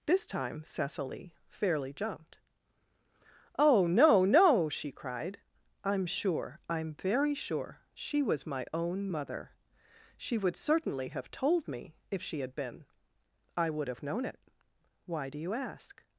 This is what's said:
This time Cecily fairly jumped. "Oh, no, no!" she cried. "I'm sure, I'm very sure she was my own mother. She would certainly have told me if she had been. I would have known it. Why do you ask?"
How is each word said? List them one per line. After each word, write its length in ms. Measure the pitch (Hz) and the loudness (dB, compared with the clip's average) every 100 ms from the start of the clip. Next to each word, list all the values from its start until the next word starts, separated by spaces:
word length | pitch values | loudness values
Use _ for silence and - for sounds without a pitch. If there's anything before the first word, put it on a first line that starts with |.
This 200 | - - | 2 2
time 380 | - 165 127 147 | 2 -2 -2 -4
Cecily 680 | 151 - 147 - 139 131 - _ _ | -8 -4 -4 -2 -6 -6 -12 _ _
fairly 460 | - 196 151 135 | -2 0 0 -4
jumped. 460 | 143 214 160 160 - _ _ _ _ _ _ _ _ _ - _ - | -6 -6 -6 -14 -20 _ _ _ _ _ _ _ _ _ -20 _ 4
"Oh, 280 | 302 226 | 6 6
no, 400 | 175 185 311 208 | 6 6 8 8
no!" 420 | 190 269 381 226 156 | 6 6 8 6 2
she 240 | - 147 | -2 -8
cried. 480 | - 135 123 160 202 _ _ _ _ | -8 -6 -4 -4 -8 _ _ _ _
"I'm 220 | 196 196 | -2 0
sure, 540 | 180 - 202 156 - 139 - | -2 -2 0 0 -4 -10 -4
I'm 280 | 165 160 | -4 -4
very 400 | 151 185 240 294 | -4 0 2 2
sure 460 | 285 - 156 - - _ | -2 -2 -4 -4 -10 _
she 280 | - - 294 | -12 -2 0
was 240 | 262 151 | 2 0
my 200 | - 135 - | -2 -4 -2
own 380 | 165 170 190 196 | -2 -2 -2 -2
mother. 420 | 160 139 85 - _ _ _ _ - - _ | -4 -4 -8 -10 _ _ _ _ -20 -20 _
She 200 | - 220 | -4 0
would 180 | 190 - | 0 0
certainly 540 | - 320 214 135 131 | 0 2 0 -4 -4
have 220 | 143 - | -6 -8
told 360 | - 269 349 - | -2 2 2 0
me 280 | 123 139 _ _ | -8 -8 _ _
if 100 | 185 | -8
she 180 | - 151 | -4 -4
had 160 | 131 139 | -4 -4
been. 300 | 127 156 - _ _ _ _ _ _ - | -6 -8 -20 _ _ _ _ _ _ -2
I 120 | 165 | -2
would 180 | 151 139 | -2 -4
have 160 | 123 | -4
known 220 | 143 190 240 | -4 -2 -4
it. 140 | - _ _ _ _ _ _ - | -8 _ _ _ _ _ _ -8
Why 240 | 165 139 | -6 -4
do 80 | 147 | -6
you 160 | 165 | -4
ask?" 500 | 233 240 135 - - _ | -4 -6 -8 -16 -18 _